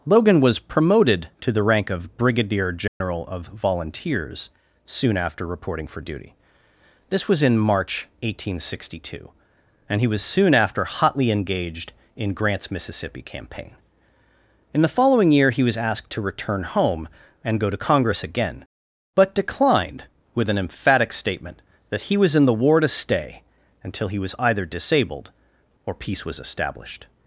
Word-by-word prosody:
"Logan 210 Hz, -2 st, +6 dB
was 125 Hz, -4 st, +5 dB
promoted 155 Hz, -, +3 dB
to 125 Hz, -, -1 dB
the 110 Hz, -2 st, 0 dB
rank 105 Hz, -1 st, +2 dB
of 90 Hz, +4 st, -8 dB
Brigadier 115 Hz, -6 st, 0 dB
General 85 Hz, 0 st, -6 dB
of 90 Hz, -2 st, -10 dB
Volunteers 90 Hz, -6 st, -4 dB, 0.3 s
soon 120 Hz, -6 st, 0 dB
after 90 Hz, 0 st, -4 dB
reporting 85 Hz, -2 st, -8 dB
for -, -, -13 dB
duty. -, -, -13 dB, 0.8 s
This 195 Hz, 0 st, 0 dB
was 190 Hz, -8 st, +3 dB
in 120 Hz, -5 st, +4 dB
March, 105 Hz, -3 st, 0 dB, 0.2 s
eighteen 105 Hz, -4 st, -5 dB
sixty -, -, -4 dB
two, -, -, -11 dB, 0.6 s
and 105 Hz, 0 st, 0 dB
he 125 Hz, -, +2 dB
was 105 Hz, -3 st, -1 dB
soon 190 Hz, -, +5 dB
after 105 Hz, -4 st, +2 dB
hotly 130 Hz, -4 st, +1 dB
engaged 90 Hz, -5 st, -4 dB, 0.2 s
in 100 Hz, -3 st, -4 dB
Grant's 105 Hz, -2 st, -2 dB
Mississippi -, -, -4 dB
campaign. -, -, -14 dB, 1.0 s
In 155 Hz, +3 st, +3 dB
the 160 Hz, -, +1 dB
following 250 Hz, -, +5 dB
year 140 Hz, -2 st, +6 dB
he 130 Hz, +1 st, 0 dB
was 120 Hz, -3 st, +2 dB
asked 110 Hz, -1 st, -3 dB
to 110 Hz, -, -4 dB
return 100 Hz, 0 st, -4 dB
home 80 Hz, -1 st, -1 dB, 0.3 s
and 110 Hz, 0 st, -1 dB
go 105 Hz, -1 st, 0 dB
to 100 Hz, -, -5 dB
congress 120 Hz, -, +2 dB
again, -, -, -5 dB, 0.5 s
but 195 Hz, 0 st, +4 dB
declined 260 Hz, +6 st, +1 dB, 0.3 s
with 115 Hz, -2 st, -1 dB
an 100 Hz, -2 st, +1 dB
emphatic 90 Hz, -3 st, +2 dB
statement -, -, -4 dB, 0.3 s
that -, -, -5 dB
he 200 Hz, -, -1 dB
was 190 Hz, -6 st, +4 dB
in 145 Hz, -, +7 dB
the 125 Hz, -, +4 dB
war 140 Hz, +8 st, +4 dB
to 155 Hz, -, +3 dB
stay 125 Hz, -, +1 dB, 0.4 s
until 110 Hz, -, -5 dB
he 100 Hz, +1 st, -5 dB
was 95 Hz, 0 st, -2 dB
either 115 Hz, -6 st, +1 dB
disabled 80 Hz, -, 0 dB, 0.5 s
or -, -, -5 dB
peace -, -, -5 dB
was -, -, -6 dB
established. -, -, -5 dB
110 Hz, 160 wpm, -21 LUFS, 95-145 Hz, 1.0 s, in